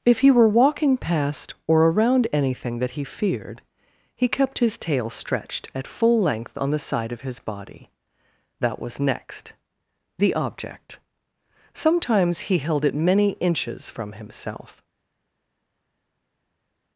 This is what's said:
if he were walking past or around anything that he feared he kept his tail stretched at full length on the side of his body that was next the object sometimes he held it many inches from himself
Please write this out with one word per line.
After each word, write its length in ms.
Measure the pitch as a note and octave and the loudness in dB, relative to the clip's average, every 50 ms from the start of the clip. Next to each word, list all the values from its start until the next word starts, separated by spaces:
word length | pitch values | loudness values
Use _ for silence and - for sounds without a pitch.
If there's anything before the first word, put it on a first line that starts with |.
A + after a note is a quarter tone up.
| _ | _
if 180 | A#3+ A#3 - | 4 4 6
he 100 | - C#4 | 6 6
were 160 | C4 A#3+ A3+ | 8 8 6
walking 500 | G#3+ G3+ A#3 B3+ D4 D4 - D#4 C#4 C4 | 6 6 6 4 4 4 2 2 2 2
past 560 | - - D#3+ F3 D#3 C#3+ C#3+ D3 - - - - _ _ | 2 0 0 0 2 2 0 -2 -6 -10 -14 -16 _ _
or 200 | - E3 D#3+ D#3+ | 2 4 6 6
around 400 | E3 E3 G3+ A3 A#3+ C4 C4 A#3 - - | 4 4 4 2 4 4 2 2 2 2
anything 460 | D3+ C#3 C3 B2+ - - B2 A#2+ A#2 | 0 0 0 -2 -2 -4 -6 -2 -2
that 120 | B2 B2+ | -4 -4
he 120 | - D3 C#3 | -4 -6 -8
feared 580 | - - - G#3 G3+ C#3 G#2+ F#2+ G2+ A2+ - _ _ _ _ _ _ _ _ _ _ _ | -8 -4 -2 -2 -2 -2 -2 -6 -10 -12 -14 _ _ _ _ _ _ _ _ _ _ _
he 120 | _ B3+ | _ -2
kept 320 | A#3+ - - C#4 C4 - - | -2 2 0 0 -2 2 0
his 180 | B3 A3+ - | 0 0 0
tail 320 | - - E3 D3+ B2+ A2 A#2 | -4 -4 -2 -2 -2 -2 -4
stretched 580 | - - - - C3+ A2 - - - - - - _ | -6 -8 -4 -4 -4 -4 -4 -8 -10 -10 -10 -8 _
at 140 | C3+ B2+ | -8 -8
full 340 | - - - A3+ A#3 A#3+ A3+ | -8 -4 0 2 2 4 4
length 360 | G3 D3+ A#2 A2 A#2 - _ | 2 0 0 -2 -6 -10 _
on 140 | - C3+ C#3 | -4 -2 -2
the 80 | D3 D3 | -2 -4
side 320 | - - D3 A#2+ A2+ A2 | -4 -4 -4 -4 -2 -4
of 100 | A#2+ A2+ | -8 -8
his 180 | - C3+ A#2+ - | -8 -10 -10 -8
body 520 | _ A2+ G#2 G2+ G2+ - - - - _ _ _ _ _ _ _ _ _ _ _ _ _ _ _ | _ -8 -8 -8 -12 -14 -16 -20 -20 _ _ _ _ _ _ _ _ _ _ _ _ _ _ _
that 200 | B2+ A#2+ - - | -2 -2 -2 -4
was 200 | - A#2+ - - | -8 -10 -4 -2
next 540 | C#3+ C#3 B2+ - _ - - - - - - _ _ _ _ _ _ _ _ _ _ _ _ | -2 -2 -2 -2 _ -14 -16 -16 -16 -18 -20 _ _ _ _ _ _ _ _ _ _ _ _
the 160 | - G3+ F#3+ - | 0 0 0 0
object 640 | - C#3+ A#2 G#2 - - - - - _ - - - _ _ _ _ _ _ _ _ _ _ _ _ _ _ _ | -2 -4 -4 -6 -10 -12 -12 -12 -16 _ -20 -20 -20 _ _ _ _ _ _ _ _ _ _ _ _ _ _ _
sometimes 760 | - - D#4 E4+ E4+ - - A#3 G3+ F3+ F3 E3+ - - - | 0 0 2 2 2 0 2 2 2 2 2 0 -4 -2 -2
he 80 | F#3+ | -2
held 260 | D#3 C3 D#3+ D#3+ C#3+ C#3 | 0 0 0 -2 0 0
it 120 | D3 - | 0 0
many 360 | D3 D#3+ F3+ F#3+ G3+ G#3 G3+ - | 2 2 2 2 4 2 0 0
inches 580 | - - F3+ E3+ - - A#2+ A2 G#2+ - - | 0 -2 0 0 -2 -4 -6 -8 -10 -12 -12
from 220 | - - A2 G#2 G2+ | -8 -8 -8 -8 -10
himself 640 | G#2 A2 - - - - G#2+ G#2+ - - - - _ _ _ _ _ _ _ _ _ _ _ _ _ _ _ _ _ _ _ _ _ _ _ _ _ _ _ _ _ _ _ _ _ _ _ _ _ _ _ _ _ _ _ _ | -12 -14 -14 -14 -10 -10 -10 -10 -10 -14 -18 -20 _ _ _ _ _ _ _ _ _ _ _ _ _ _ _ _ _ _ _ _ _ _ _ _ _ _ _ _ _ _ _ _ _ _ _ _ _ _ _ _ _ _ _ _